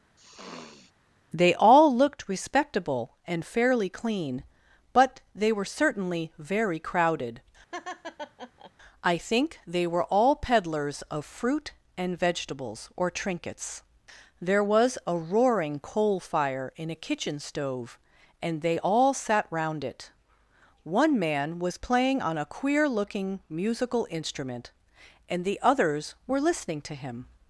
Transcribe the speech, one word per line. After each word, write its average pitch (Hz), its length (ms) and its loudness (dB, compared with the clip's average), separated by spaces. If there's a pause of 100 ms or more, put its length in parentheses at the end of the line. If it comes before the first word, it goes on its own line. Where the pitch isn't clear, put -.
(1300)
They 175 220 6
all 269 400 8
looked 277 340 2
respectable 180 880 -2 (100)
and 170 180 -4
fairly 233 440 2
clean, 170 540 -4 (500)
but 254 280 4 (140)
they 214 160 0
were 202 140 0
certainly 180 720 -2
very 185 420 -2
crowded. 156 600 0 (1600)
I 175 140 2
think 240 500 -2
they 175 180 0
were 170 200 0
all 233 300 4
peddlers 160 680 -2
of 147 220 -8
fruit - 480 -4 (240)
and 180 200 -4
vegetables 135 760 -4
or 180 160 -2
trinkets. - 720 -8 (560)
There 196 240 2
was 220 420 4
a 175 120 -2
roaring 170 600 2
coal 208 400 0
fire 135 580 -2
in 160 120 -6
a 165 120 -8
kitchen 185 380 -6
stove, 131 600 -6 (420)
and 165 200 -4
they 165 180 0
all 247 360 2
sat 214 360 0
round 156 340 -4
it. - 280 -10 (720)
One 247 340 2
man 156 400 0
was 180 220 -4
playing 254 420 0
on 160 160 -2
a 147 80 -4
queer 294 420 0
looking 202 520 -4 (100)
musical 220 640 -2
instrument, 131 600 -8 (560)
and 175 180 -4
the 202 180 -2
others 165 500 2 (140)
were 269 140 0
listening 196 400 -2
to 151 140 -12
him. 127 320 -12 (220)